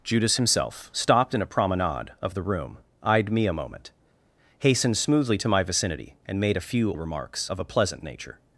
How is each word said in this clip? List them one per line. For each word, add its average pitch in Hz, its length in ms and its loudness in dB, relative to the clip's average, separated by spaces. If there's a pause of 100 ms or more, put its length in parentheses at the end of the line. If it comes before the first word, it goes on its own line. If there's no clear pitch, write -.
Judas 113 340 2
himself 87 540 0
stopped 127 440 2
in 107 60 0
a 92 40 0
promenade 90 640 -2 (100)
of 90 120 -4
the 95 80 -4
room, 80 380 -4 (240)
eyed 107 280 2
me 113 140 2
a 92 80 0
moment, 71 380 -10 (680)
hastened 123 380 4
smoothly 143 400 2
to 104 100 -4
my 98 160 4
vicinity, 87 520 -4 (100)
and 98 140 -4
made 104 180 2
a 90 40 -2
few 113 320 0
remarks 78 560 -8
of 95 140 -6
a 87 60 -4
pleasant 82 360 0
nature. 64 380 -14 (180)